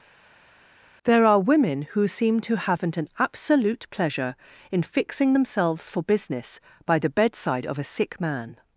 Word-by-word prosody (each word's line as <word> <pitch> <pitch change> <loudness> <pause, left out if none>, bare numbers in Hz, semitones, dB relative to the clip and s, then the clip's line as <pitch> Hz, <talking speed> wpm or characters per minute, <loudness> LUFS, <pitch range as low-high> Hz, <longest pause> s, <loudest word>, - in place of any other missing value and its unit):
There 235 -1 +6
are 210 -2 +7
women 205 - +3
who 205 -1 +2
seem 225 +1 +1
to 225 +1 -1
haven't 175 -4 -2
an 155 - -4
absolute 255 -3 +1
pleasure 140 -8 -3 0.4
in 180 -3 0
fixing 265 - 0
themselves 195 -11 +1
for 175 - -4
business 160 - -1 0.3
by 165 -1 +3
the 160 - 0
bedside 210 - 0
of 140 - -6
a 145 - -4
sick 215 +6 -2
man. 135 -9 -5
195 Hz, 150 wpm, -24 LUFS, 160-230 Hz, 0.4 s, are